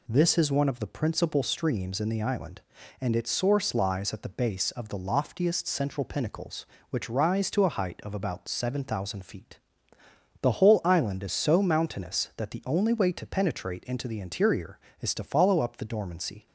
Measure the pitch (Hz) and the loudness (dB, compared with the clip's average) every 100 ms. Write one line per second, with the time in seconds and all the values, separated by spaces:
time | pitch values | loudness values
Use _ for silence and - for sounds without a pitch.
0 | - 117 165 - 147 143 143 123 104 - | 2 4 4 4 2 2 2 0 -6 -2
1 | 156 - 160 143 131 - 160 107 92 98 | -2 0 2 2 0 -2 0 0 -2 -2
2 | 107 113 110 127 - 87 _ - - - | -2 0 -2 -4 -6 -14 _ -20 -20 -4
3 | 127 117 - - 190 208 - 120 95 92 | 0 0 0 0 2 2 2 0 2 0
4 | 101 107 101 - 120 95 - - 107 98 | -2 -6 -8 -2 -2 0 -4 -6 -6 -6
5 | 92 123 - - 175 165 - - 143 - | 0 0 -2 -4 -2 -2 -6 -4 -2 -2
6 | 131 147 117 - 92 - - - _ 127 | -4 -2 -4 -6 -10 -12 -16 -20 _ -6
7 | - 120 160 196 202 - 185 - 92 - | -2 2 2 2 0 2 2 2 -4 -4
8 | 107 101 98 87 - - 120 139 131 101 | -6 -4 -4 -6 -8 -4 -2 -4 -2 -4
9 | 101 101 92 95 - - _ _ _ _ | -4 -8 -12 -16 -16 -20 _ _ _ _
10 | - _ _ _ 127 - 196 214 175 185 | -20 _ _ _ 0 6 8 8 6 4
11 | 110 95 95 - - 175 196 160 165 - | 4 -2 -4 -2 2 4 4 2 0 -4
12 | 92 - - - 107 - - 156 220 226 | -6 -6 -6 -6 -6 -6 -2 0 2 2
13 | 185 180 - - 196 - 95 90 - 127 | 2 0 -4 0 0 -2 -6 -6 -6 -6
14 | 120 110 90 - 214 120 82 - - _ | -4 -6 -6 0 2 2 -4 -14 -20 _
15 | - - - 143 190 180 120 - 117 113 | -6 -4 0 4 4 4 0 -4 -6 -4
16 | 95 85 - 107 _ | -4 -6 -8 -12 _